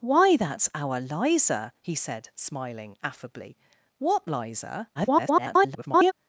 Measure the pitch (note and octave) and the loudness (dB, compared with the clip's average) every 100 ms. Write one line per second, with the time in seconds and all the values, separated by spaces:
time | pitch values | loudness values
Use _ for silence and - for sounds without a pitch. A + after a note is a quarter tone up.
0 | A#3 D4 F#4+ E4 D#3+ - - D#3 C#3+ B2+ | 4 6 6 6 2 -2 -4 -4 -4 -4
1 | B2+ D3+ C4+ E4+ - A#2 A2 _ - D#3 | -4 -2 0 2 2 0 -4 _ -6 -6
2 | - A2+ - - - C#3+ B2+ A2+ G#2+ G2+ | -6 -10 -12 -14 -10 -8 -8 -10 -14 -8
3 | D3 - B2 - G2 - _ _ _ _ | -10 -8 -16 -14 -18 -20 _ _ _ _
4 | D4 G4 - C#3 A2+ A2+ - F3+ A3+ - | 0 0 -2 -6 -4 -10 -10 -10 -10 -4
5 | C4 D4 F4 D#4+ C4+ D4+ F#4+ - - E4+ | 2 2 4 0 2 2 2 -2 0 4
6 | F#4 - | 4 2